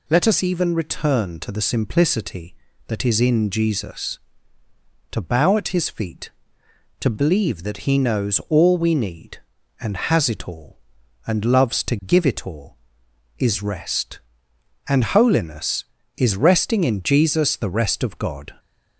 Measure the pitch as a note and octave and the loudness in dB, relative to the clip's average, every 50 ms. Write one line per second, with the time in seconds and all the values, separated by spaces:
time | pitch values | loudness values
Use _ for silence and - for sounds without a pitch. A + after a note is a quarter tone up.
0 | _ _ D3+ F3 - A3+ G3+ - F#3 F3+ F#3 E3 F3+ F3 E3+ E3 D#3 - - - | _ _ 2 2 4 2 2 2 0 -2 0 0 0 0 0 -2 -2 -4 -6 -2
1 | - D3+ C#3 A#2+ G2+ F2+ E2+ D#2+ - - G2+ G#2 - - - A#2 A2 - - E3+ | 0 2 2 2 0 -2 -6 -8 -8 -6 -4 -4 -2 -2 0 -2 -2 0 2 2
2 | F3 - - F#2+ - - - F2+ E2 F2 - - _ _ _ _ - - A#2 G2+ | 2 2 2 -4 -6 -6 -10 -10 -12 -12 -18 -20 _ _ _ _ -8 -8 -6 -2
3 | - B2 A2 G#2+ B2 B2+ B2 A2+ G#2+ G2+ F#2+ A2 A2 A2 G#2 - - - - - | 0 0 2 2 2 2 2 2 0 0 0 0 0 0 0 -4 -8 -10 -12 -10
4 | - - - _ _ _ _ - _ _ - - _ _ - _ _ _ _ _ | -10 -10 -10 _ _ _ _ -20 _ _ -20 -20 _ _ -20 _ _ _ _ _
5 | _ _ - A2 F2 - A#2+ B2 C#3+ F3 G#3 G#3+ - - - F3 - - - - | _ _ -6 -4 -2 0 0 2 4 4 2 2 0 -2 -2 -2 -2 -4 -6 -6
6 | G#2+ F2 - - - - _ _ _ _ _ _ _ _ _ _ _ _ _ _ | -6 -6 -6 -14 -18 -18 _ _ _ _ _ _ _ _ _ _ _ _ _ _
7 | - C3 G#2+ - C#3 D3+ F3+ G#3+ G#3 D#3 G2+ E2 E2+ G#2 G#2 - - C#3 C#3 C#3 | -2 -2 0 2 2 2 2 2 2 -2 -2 -4 -6 -8 -8 -4 -2 0 0 2
8 | C3 B2 A2 G#2 G2+ G2+ G2 - - _ D#3 D3+ E3+ F3+ F3+ E3+ E3 E3+ E3 D3 | 2 0 0 -2 -2 -2 -4 -6 -4 _ 4 4 6 4 4 2 2 0 2 0
9 | A2+ F#2+ E2+ E2 - - - - _ _ _ _ _ _ _ _ - A2 G2 - | 0 -2 -6 -10 -16 -18 -20 -20 _ _ _ _ _ _ _ _ -6 -6 -4 -4
10 | - - E3 E3 - - A2 - - - E2 D#2+ D2+ C#2 - - _ _ _ - | -2 0 2 2 2 0 -4 -4 -6 -10 -10 -12 -14 -20 -20 -20 _ _ _ -20
11 | - _ _ _ _ - A2 A2 G2 A#2 B2+ B2+ C3+ A#2 - - - - A#2+ G2+ | -20 _ _ _ _ -2 -2 0 2 4 4 4 4 2 0 -6 -2 -2 -4 -4
12 | - F#2 E3+ F3+ E3+ C#3+ - - - F#2+ E2 D2 C#2 B1 - _ _ _ _ _ | 0 2 2 4 4 2 -2 -2 -10 -10 -12 -12 -16 -18 -20 _ _ _ _ _
13 | _ _ _ _ _ _ _ _ C3 A#2 G#2+ - G2 G#2 G2+ F#2 - - - - | _ _ _ _ _ _ _ _ -2 0 0 -2 -4 -6 -6 -6 -8 -8 -6 -8
14 | - _ - - _ _ _ _ _ _ _ _ _ _ _ _ _ - C#3 C3+ | -8 _ -14 -20 _ _ _ _ _ _ _ _ _ _ _ _ _ 0 2 2
15 | A#2 - - G3+ A#3+ B3 F3+ A#2 F2+ D#2+ D2+ D2+ - - - - - _ _ _ | 2 4 4 4 6 6 4 2 0 -2 -10 -8 -6 -6 -6 -6 -8 _ _ _
16 | _ _ _ - C3+ A2+ G2 F#2+ A#2+ E3+ F#3 - - - A3+ G#3+ F3 C3 G#2+ G2 | _ _ _ 0 0 0 2 4 4 4 4 4 0 0 0 0 2 0 0 -2
17 | F2+ - C#3 C#3+ D#3+ D3+ - D#3+ D3+ - - - A#2 F#2+ F2 A2 A2+ - - - | 0 2 4 4 4 2 2 0 -2 -2 -2 -4 -4 -2 0 0 0 0 0 -2
18 | - G#2+ - _ G#2+ F2+ C#2+ C#2+ - - - _ _ _ _ _ _ _ _ | -4 -4 -4 _ -6 -6 -6 -6 -12 -16 -18 _ _ _ _ _ _ _ _